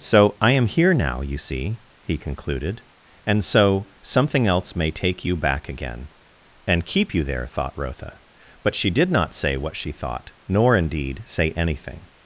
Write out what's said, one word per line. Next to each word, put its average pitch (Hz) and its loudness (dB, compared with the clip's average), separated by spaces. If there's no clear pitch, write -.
"So 104 6
I 113 6
am 131 4
here 165 2
now, 65 0
you 69 -4
see." 73 -4
he 82 -2
concluded. 71 -6
And 104 2
so, 101 4
something 131 2
else 92 0
may 80 0
take 90 -2
you 87 -2
back 71 -2
again, 65 -10
and 87 0
keep 202 0
you 87 2
there! 65 -4
thought - -6
Rotha; 65 -10
but 104 0
she - 0
did 175 2
not 104 0
say 69 0
what 73 -6
she - -6
thought, - -8
nor 113 4
indeed 73 -2
say 80 0
anything. 80 -4